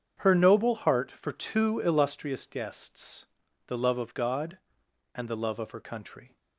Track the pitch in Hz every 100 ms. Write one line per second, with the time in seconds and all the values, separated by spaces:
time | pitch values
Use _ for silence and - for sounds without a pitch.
0 | _ _ 196 180 180 202 240 233 - 127
1 | 135 - - - - 220 220 226 180 151
2 | 143 - 147 131 - 131 107 - - -
3 | - - - _ _ _ _ 120 123 123
4 | 113 - 120 135 160 - _ _ _ _
5 | _ - 117 110 113 107 107 117 - 113
6 | - - 120 _ _